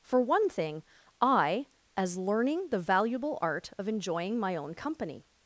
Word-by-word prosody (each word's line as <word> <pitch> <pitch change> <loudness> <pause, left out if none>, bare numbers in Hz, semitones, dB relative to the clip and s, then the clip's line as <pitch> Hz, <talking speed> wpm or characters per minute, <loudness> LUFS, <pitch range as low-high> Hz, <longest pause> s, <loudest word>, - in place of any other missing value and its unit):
For 255 - +3
one 345 - +4
thing 155 - -4 0.4
I 250 -1 +4 0.3
as 185 -2 +1
learning 240 - 0
the 220 - 0
valuable 230 - +1
art 170 +1 -2
of 200 0 -6
enjoying 195 0 -2
my 190 -4 -1
own 155 0 -7
company. 290 - -7
210 Hz, 155 wpm, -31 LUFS, 180-260 Hz, 0.4 s, one